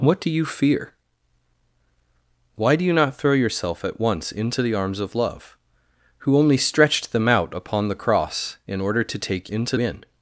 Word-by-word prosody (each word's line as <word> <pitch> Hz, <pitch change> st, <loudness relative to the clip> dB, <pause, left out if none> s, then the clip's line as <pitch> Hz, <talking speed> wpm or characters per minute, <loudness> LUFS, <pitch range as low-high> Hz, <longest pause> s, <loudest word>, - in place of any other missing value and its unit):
What 160 Hz, +8 st, +4 dB
do 165 Hz, -, -2 dB
you 160 Hz, 0 st, 0 dB
fear? 145 Hz, -1 st, 0 dB, 1.6 s
Why 120 Hz, +7 st, +4 dB
do 170 Hz, -, -2 dB
you 180 Hz, -, +2 dB
not 150 Hz, -4 st, +3 dB
throw 145 Hz, -1 st, +2 dB
yourself 110 Hz, -10 st, -1 dB
at -, -, -6 dB
once 110 Hz, -8 st, -1 dB
into 115 Hz, +5 st, -2 dB
the 115 Hz, -2 st, 0 dB
arms 95 Hz, -1 st, -3 dB
of 100 Hz, 0 st, -6 dB
Love, 120 Hz, 0 st, -4 dB, 0.7 s
who 140 Hz, +1 st, +5 dB
only 145 Hz, -2 st, +5 dB
stretched 150 Hz, +3 st, +3 dB
them 115 Hz, 0 st, 0 dB
out 115 Hz, -9 st, +3 dB
upon 105 Hz, +3 st, -3 dB
the 100 Hz, -, -5 dB
cross -, -, -1 dB
in 95 Hz, -1 st, -6 dB
order 105 Hz, +4 st, 0 dB
to -, -, -7 dB
take 95 Hz, 0 st, -5 dB
into 120 Hz, +5 st, -2 dB
in? 120 Hz, 0 st, -4 dB
120 Hz, 180 wpm, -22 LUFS, 105-145 Hz, 1.6 s, who